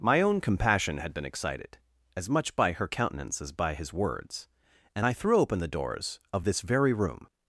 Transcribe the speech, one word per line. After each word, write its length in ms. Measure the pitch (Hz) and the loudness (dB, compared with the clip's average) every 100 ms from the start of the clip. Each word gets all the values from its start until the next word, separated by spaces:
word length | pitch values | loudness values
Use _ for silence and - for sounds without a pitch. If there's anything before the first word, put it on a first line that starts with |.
My 160 | 107 147 | 4 4
own 220 | 202 202 | 4 2
compassion 560 | 131 95 107 98 - 73 | 2 2 4 4 2 -4
had 160 | 80 | -6
been 160 | 76 69 | -6 -8
excited, 480 | - 80 69 - - _ _ _ - | -4 -6 -6 -12 -18 _ _ _ -8
as 100 | 90 | 0
much 280 | 151 151 | 0 0
by 160 | - 95 | 0 0
her 160 | 85 98 | 0 -4
countenance 560 | - 120 69 69 - | -2 -2 -2 -8 -8
as 100 | 71 | -10
by 220 | 82 82 | -4 -4
his 180 | 76 78 | -2 -8
words, 560 | 85 98 55 50 - - _ _ _ _ 104 | -2 -2 -2 -10 -16 -16 _ _ _ _ 0
and 100 | |
I 80 | 120 | 0
threw 280 | 123 202 226 | 0 2 4
open 180 | 151 98 | 4 0
the 180 | 82 | -2
doors 440 | 76 65 - - - _ | -2 -4 -4 -8 -12 _
of 140 | 98 | -2
this 160 | 95 92 | 0 -2
very 320 | 85 127 139 | 0 4 4
room. 380 | 113 92 58 - _ | 4 0 -2 -16 _